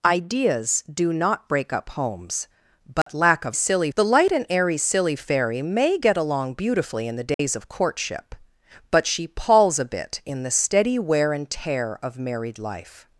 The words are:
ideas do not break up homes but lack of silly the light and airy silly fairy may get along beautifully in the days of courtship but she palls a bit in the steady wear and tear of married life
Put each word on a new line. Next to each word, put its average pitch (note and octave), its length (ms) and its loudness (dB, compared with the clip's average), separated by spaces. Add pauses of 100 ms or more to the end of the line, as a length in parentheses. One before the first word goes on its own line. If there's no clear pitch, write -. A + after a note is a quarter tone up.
ideas F3 880 0
do E3+ 220 0
not E3+ 340 0
break C#3+ 240 -2
up - 180 -4
homes G2 580 -6 (440)
but - 220 -2
lack E3 320 4
of A#2+ 100 -6
silly F3+ 420 0
the G#3+ 100 4
light D4 260 4
and D4 160 0
airy F3+ 300 0
silly E3+ 380 0
fairy C3 480 -2
may B3 340 0
get G#3+ 220 2
along C#3 340 -2
beautifully F3 540 -2
in A#2 80 -6
the A#2+ 80 -6
days C#3+ 320 -2
of G#2+ 120 -10
courtship - 680 -4 (560)
but D#3+ 160 4
she E3 200 -4
palls G#3+ 520 4
a B2+ 80 -2
bit - 400 -8
in C3+ 160 -6
the B2+ 80 -6
steady G#3 480 2
wear D3+ 340 2
and C#3+ 160 -4
tear B2 540 -4
of B2 160 -8
married A#2 400 -6
life G2+ 480 -10 (120)